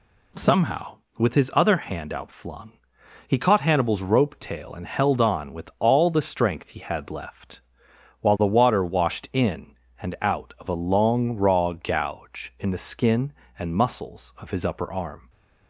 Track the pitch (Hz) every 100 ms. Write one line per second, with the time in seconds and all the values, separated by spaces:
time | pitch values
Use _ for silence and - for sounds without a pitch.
0 | _ _ _ - - 208 139 82 - -
1 | _ - 117 147 131 139 185 185 - 87
2 | 76 67 69 - 87 76 110 _ _ _
3 | - - _ 131 - 202 143 147 120 101
4 | 95 113 143 - - 82 80 80 87 -
5 | 139 127 113 85 71 78 - _ 113 139
6 | 175 160 - - 113 78 - - - 80
7 | 73 76 71 - - - _ _ _ _
8 | _ _ 107 104 104 110 123 104 90 90
9 | 85 - - 131 120 73 - _ _ _
10 | 95 87 104 80 - - - 85 87 98
11 | 110 120 120 110 98 92 87 82 - 80
12 | 73 - - - - _ 98 90 - -
13 | 117 113 139 _ _ - 87 87 107 -
14 | - - - - - 95 87 - 87 95
15 | 85 71 - _ _ _